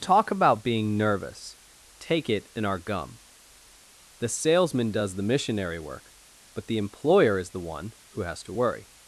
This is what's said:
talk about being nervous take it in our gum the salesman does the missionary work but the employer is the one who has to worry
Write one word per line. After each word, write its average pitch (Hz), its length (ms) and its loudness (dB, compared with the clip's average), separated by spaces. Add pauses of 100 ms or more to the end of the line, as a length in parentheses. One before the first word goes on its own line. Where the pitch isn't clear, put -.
talk 190 300 4
about 156 320 4
being 107 340 0
nervous 101 600 -2 (420)
take 165 280 -4
it 104 280 -2
in 110 100 -2
our 98 140 -2
gum 85 400 -8 (960)
the 120 100 -4
salesman 151 640 2
does 104 220 -2
the 98 80 -6
missionary 101 580 -2
work 71 360 -14 (400)
but 110 100 -10
the 113 140 -2
employer 127 580 4
is 90 140 -6
the 95 80 -8
one 85 340 -10 (160)
who - 120 -8
has 85 220 -8
to 90 100 -12
worry 98 380 -2 (180)